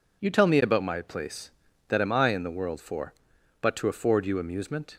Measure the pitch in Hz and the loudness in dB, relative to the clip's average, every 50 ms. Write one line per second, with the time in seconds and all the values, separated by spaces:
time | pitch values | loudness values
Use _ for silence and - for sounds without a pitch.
0 | _ _ _ _ 202 202 - - 202 175 160 143 123 104 113 104 95 92 85 87 | _ _ _ _ -6 0 4 4 6 6 6 4 4 4 2 0 0 -2 -4 -6
1 | 85 - - 87 76 76 - - - - _ _ _ _ _ _ _ _ 110 104 | -8 -8 -8 -8 -8 -8 -10 -14 -18 -20 _ _ _ _ _ _ _ _ 0 0
2 | 104 98 113 131 135 123 107 92 87 87 82 92 95 87 80 78 - - - 78 | 0 2 2 2 2 2 2 -2 -6 -6 -6 -6 -6 -6 -6 -8 -8 -10 -8 -8
3 | 71 - _ _ _ _ _ _ _ _ _ _ - 113 - - - 104 - - | -8 -10 _ _ _ _ _ _ _ _ _ _ -2 -2 -2 0 -2 -2 -2 0
4 | - 117 110 104 92 98 98 92 85 85 87 98 95 - 147 156 147 - - | 2 2 2 2 2 0 -4 -4 -4 -6 -8 -8 -8 -6 -8 -10 -10 -10 -16